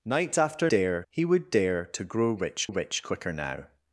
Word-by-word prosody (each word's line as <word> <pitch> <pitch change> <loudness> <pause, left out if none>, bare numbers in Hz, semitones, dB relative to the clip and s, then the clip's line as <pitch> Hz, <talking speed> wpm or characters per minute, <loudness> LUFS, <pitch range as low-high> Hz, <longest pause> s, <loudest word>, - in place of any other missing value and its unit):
Night 155 +8 +1
after 155 0 +3
dare... 90 - +2
He 165 - +1
would 180 +1 +2
dare 90 -2 +2
to 95 - -7
grow 115 +4 +1
rich 110 - -2
rich - - -3
quicker 90 - -5
now. 75 -4 -6
115 Hz, 185 wpm, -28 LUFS, -, -, after